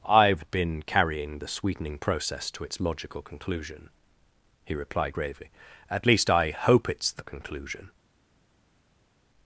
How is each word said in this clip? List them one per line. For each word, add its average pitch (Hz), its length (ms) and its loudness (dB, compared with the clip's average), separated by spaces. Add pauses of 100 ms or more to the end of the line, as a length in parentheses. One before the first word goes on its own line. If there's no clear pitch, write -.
"I've 101 420 6
been 85 320 -2
carrying 76 560 0
the 73 100 -10
sweetening 80 520 -4
process - 520 -4
to - 120 -12
its - 160 -10
logical 82 420 -4
conclusion," 78 720 -8 (720)
he - 100 -8
replied 71 400 -4
gravely, 73 400 -8 (400)
"at 95 160 -2
least, 113 240 6
I 82 200 4
hope - 380 4
it's - 220 -4
the - 140 -16
conclusion." - 640 -12 (1600)